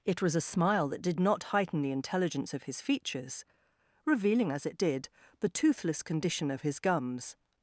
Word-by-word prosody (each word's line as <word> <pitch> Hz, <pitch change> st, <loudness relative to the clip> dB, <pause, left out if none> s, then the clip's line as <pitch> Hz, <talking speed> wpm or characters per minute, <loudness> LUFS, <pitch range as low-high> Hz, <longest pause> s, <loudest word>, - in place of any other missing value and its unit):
It 195 Hz, -2 st, -1 dB
was 175 Hz, -3 st, +2 dB
a 165 Hz, -, +3 dB
smile 190 Hz, 0 st, +3 dB
that -, -, -6 dB
did 180 Hz, -1 st, -1 dB
not 200 Hz, +3 st, +3 dB
heighten 190 Hz, -6 st, +1 dB
the 140 Hz, -1 st, -1 dB
intelligence 140 Hz, +2 st, -2 dB
of 140 Hz, -3 st, -6 dB
his 135 Hz, -, -7 dB
features, 280 Hz, -1 st, -3 dB, 0.6 s
revealing 235 Hz, -, +3 dB
as 145 Hz, 0 st, -5 dB
it -, -, -5 dB
did 145 Hz, -8 st, 0 dB, 0.3 s
the 210 Hz, -, +2 dB
toothless 200 Hz, -, +2 dB
condition 165 Hz, -3 st, -1 dB
of 135 Hz, -, -5 dB
his 145 Hz, -2 st, -2 dB
gums. 125 Hz, -10 st, -1 dB
170 Hz, 180 wpm, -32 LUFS, 140-200 Hz, 0.6 s, a